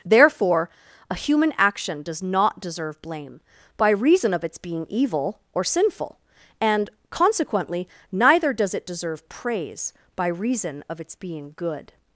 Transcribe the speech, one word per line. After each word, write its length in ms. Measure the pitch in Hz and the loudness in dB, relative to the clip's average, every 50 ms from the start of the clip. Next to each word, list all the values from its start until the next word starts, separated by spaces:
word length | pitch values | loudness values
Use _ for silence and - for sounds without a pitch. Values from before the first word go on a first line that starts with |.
| _ | _
Therefore 640 | 175 214 226 277 311 - - 202 180 170 165 165 - _ _ _ - - - _ _ | 6 8 8 8 8 6 2 0 2 2 2 0 -4 _ _ _ -20 -20 -20 _ _
a 60 | - | -12
human 380 | - - - 294 302 311 320 - | -6 0 2 2 4 2 2 2
action 460 | - 196 202 - - - - 160 147 147 | 2 0 0 0 -4 -8 -8 -8 -8 -8
does 200 | 170 160 - 190 | -10 -8 -6 -6
not 360 | 185 185 190 202 214 - - | -2 2 2 2 2 0 -4
deserve 420 | - 175 160 170 160 156 151 _ | -12 -10 -8 -8 -8 -8 -8 _
blame, 400 | - 160 165 151 147 131 123 - _ _ _ _ - _ _ | -12 -12 -12 -10 -12 -14 -18 -20 _ _ _ _ -20 _ _
by 120 | - 214 214 | 2 2 4
reason 440 | 214 196 226 294 349 381 - 208 180 | 4 4 6 4 4 6 4 0 0
of 100 | 165 - | 0 -2
its 140 | 165 - | -6 -8
being 280 | - - 175 170 160 160 - | -10 -10 -6 -6 -6 -6 -4
evil 500 | - 226 277 240 170 147 135 175 220 _ _ _ _ | 0 0 0 0 0 -2 -2 -2 -6 _ _ _ _
or 100 | 170 185 | -4 -2
sinful; 560 | - - 339 392 415 - - - - - _ _ _ _ _ - _ _ _ | 0 0 2 2 2 0 -2 -10 -10 -10 _ _ _ _ _ -20 _ _ _
and, 300 | 226 220 214 208 208 - _ _ _ _ | 0 0 2 0 -2 -4 _ _ _ _
consequently, 800 | - - 339 403 440 - 302 - - 196 151 - 170 175 180 _ - - _ _ | 0 2 2 2 2 0 -2 -2 -2 -4 -2 -2 -6 -6 -6 _ -14 -20 _ _
neither 420 | 190 185 226 269 320 339 320 294 240 | -2 4 4 4 4 4 2 -2 0
does 200 | 196 208 185 - | 0 -2 -2 -2
it 120 | 185 _ | -6 _
deserve 420 | - 175 170 - 165 160 151 _ | -8 -10 -8 -6 -8 -8 -8 _
praise, 640 | _ - - - 240 233 196 156 110 - - - - _ _ _ _ _ | _ -20 -10 -6 -6 -4 -4 -6 -8 -8 -10 -10 -12 _ _ _ _ _
by 120 | - 180 | -4 -2
reason 560 | 175 170 170 202 240 262 214 185 160 139 143 - - | -2 -2 -2 -2 -2 -2 -2 -4 -8 -8 -10 -10 -12
of 100 | 160 160 | -10 -10
its 160 | 156 - - | -10 -16 -14
being 380 | _ - 180 165 151 143 143 156 | _ -10 -10 -8 -10 -10 -14 -10
good. 360 | - 175 170 156 143 - - _ _ _ _ _ | -6 -6 -6 -6 -6 -12 -18 _ _ _ _ _